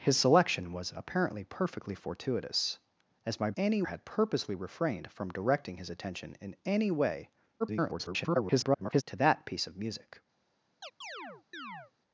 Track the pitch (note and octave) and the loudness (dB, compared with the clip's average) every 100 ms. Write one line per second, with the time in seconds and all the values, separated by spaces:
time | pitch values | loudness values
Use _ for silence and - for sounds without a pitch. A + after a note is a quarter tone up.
0 | - C3 B2+ E3+ E3+ - F2+ F2 F2 E2+ | 4 4 8 8 8 0 -2 -6 -6 -8
1 | - F3+ F3+ G#2 F#2+ - F#3 - - F#2+ | -4 0 0 -2 -8 -4 -4 -4 -8 -8
2 | - F2 - A#2 - - - - _ _ | -6 -4 -2 -2 0 -2 -2 -6 _ _
3 | _ _ - - G#2+ G#2+ G3+ G#3+ F3 F2 | _ _ -6 -2 -2 0 0 0 -2 -6
4 | - - G#3+ B2+ - F#2 F#2 - E3 F2+ | -4 0 2 2 -2 -4 -6 -2 -2 -2
5 | D#2 - G2 F#2+ G#2 D3 - F2+ F2 F2 | -8 -8 -6 0 2 2 0 -8 -8 -6
6 | G2 F2+ D#2+ - G2+ - - G#3 G#3+ D#3 | -6 -6 -10 -12 -12 -8 0 2 2 2
7 | B2+ D2 D#2+ _ _ _ A3+ A2 D#3+ E2 | 2 0 -8 _ _ _ -2 0 0 -2
8 | - - - C#3 F#2+ C3 C3 C#3 G2+ C#3+ | -4 -2 2 2 4 2 4 0 2 2
9 | - F#2 D3 - - F2+ - F2 A2 - | 0 2 4 4 -2 -6 -6 -4 -6 -6
10 | - - _ _ _ _ _ _ D#5+ _ | -14 -20 _ _ _ _ _ _ -18 _
11 | G5+ B4+ E5 A4+ _ - C6+ A5 D5+ _ | -12 -10 -12 -14 _ -12 -10 -12 -14 _
12 | _ | _